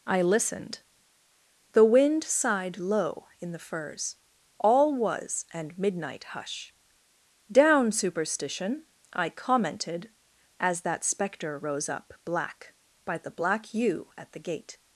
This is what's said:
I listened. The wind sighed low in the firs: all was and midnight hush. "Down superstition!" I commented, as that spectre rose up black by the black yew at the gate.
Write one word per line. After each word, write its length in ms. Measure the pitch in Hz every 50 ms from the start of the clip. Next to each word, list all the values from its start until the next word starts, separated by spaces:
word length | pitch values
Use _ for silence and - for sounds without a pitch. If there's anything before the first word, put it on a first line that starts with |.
| _
I 180 | - 190 185 175
listened. 580 | 175 196 233 - - - - - - - - _ _ _ _ _ _ _ _ _ _ _ _ _ _ _ _ _ _ _
The 120 | 226 220
wind 380 | 226 226 254 277 294 311 320 311
sighed 540 | - - - - 247 208 190 185 185 180
low 500 | 196 175 190 214 214 180 151 - - - _ _ _
in 120 | 180 175
the 80 | 170 156
firs: 560 | - - 185 160 151 143 135 - - - - _ _ _ _ _ _ _ _ _
all 360 | - 208 240 269 294 302 285
was 500 | 254 226 185 156 - - - - - - _ -
and 240 | 170 160 147 175
midnight 560 | 190 185 202 185 175 156 135 - - - - -
hush. 400 | - - - - - - - _ _ _ _ _ _ _ _ _ _ _ _ _ _ _ _
"Down 400 | 202 254 294 320 311 277 247 220
superstition!" 960 | 202 - - 180 170 170 156 - - - 147 139 - - 180 196 262 311 - _ _ _ _ _ -
I 160 | - 170 165
commented, 800 | - - - - 254 254 208 151 - 208 - - 165 175 170 226 _ _ _ _ _ _ _ _ _ _
as 220 | - 185 175 175
that 220 | - 175 165 - -
spectre 560 | - - - 202 196 - _ - 156 147 139
rose 280 | 143 151 143 143 147
up 280 | - 143 - _ _ - _ _
black 480 | - 170 170 147 - - _ - - _ _ _ _ _ _ _
by 140 | - 170 160
the 100 | - 139
black 460 | - - 165 180 202 220 220 - -
yew 340 | 214 247 220 160 - - _ _
at 140 | - 156 _
the 80 | - -
gate. 400 | 151 180 160 - - - - _ _ _ _